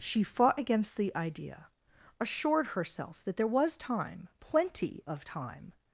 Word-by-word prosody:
She 220 -3 +2
fought 245 +8 +5
against 225 -6 +1
the 200 -3 -1
idea; 165 -2 -6 0.5
assured 310 0 +2
herself 170 -2 -5
that 190 -3 -5
there 220 - +3
was 280 +7 +3
time, 215 - -5
plenty 330 +3 0
of - - -8
time. - - -10
225 Hz, 140 wpm, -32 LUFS, 190-295 Hz, 0.5 s, fought